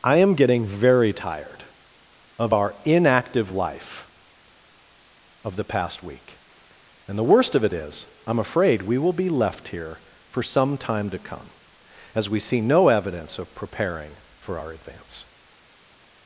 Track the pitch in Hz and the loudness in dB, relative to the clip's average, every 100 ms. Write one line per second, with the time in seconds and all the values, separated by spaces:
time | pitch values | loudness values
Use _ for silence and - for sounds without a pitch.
0 | - 156 196 160 127 123 107 101 123 127 | 4 4 4 4 4 4 0 2 4 6
1 | 113 95 95 78 73 - - - - _ | 4 0 -8 -10 -12 -18 -20 -20 -20 _
2 | _ _ _ - 117 107 101 - 151 170 | _ _ _ -4 2 2 2 -2 2 4
3 | 160 127 - 123 98 95 85 69 - - | 6 4 2 -2 -2 -2 -4 -6 -16 -18
4 | - _ _ _ _ _ _ _ _ _ | -20 _ _ _ _ _ _ _ _ _
5 | _ _ _ _ 110 92 - 101 87 - | _ _ _ _ -10 -8 -4 -4 -4 -8
6 | 90 67 - - _ - _ - _ _ | -16 -16 -20 -20 _ -20 _ -20 _ _
7 | - 101 120 220 254 135 107 87 76 - | -8 -2 4 4 6 2 2 -2 -8 -12
8 | - - - 117 104 165 190 110 92 127 | -16 -16 -4 -4 0 2 2 2 0 0
9 | 165 170 185 147 101 - - 87 80 80 | 0 -2 -2 0 0 -2 -12 -10 -10 -14
10 | - - _ - - 143 135 139 - 110 | -20 -20 _ -6 -2 0 0 -2 -4 -4
11 | 101 92 - - - - - _ - - | -4 -8 -12 -16 -16 -20 -20 _ -20 -20
12 | - 110 101 104 - 123 110 160 175 110 | -6 -4 -2 -4 -2 -2 2 4 6 4
13 | 95 87 78 - 87 - 101 - 98 82 | 0 -10 -12 -12 -14 -12 -12 -6 -6 -6
14 | 76 73 - - - 85 80 80 - - | -12 -18 -20 -18 -10 -10 -10 -14 -18 -20
15 | - - - _ _ _ _ _ _ _ | -18 -20 -20 _ _ _ _ _ _ _
16 | _ _ | _ _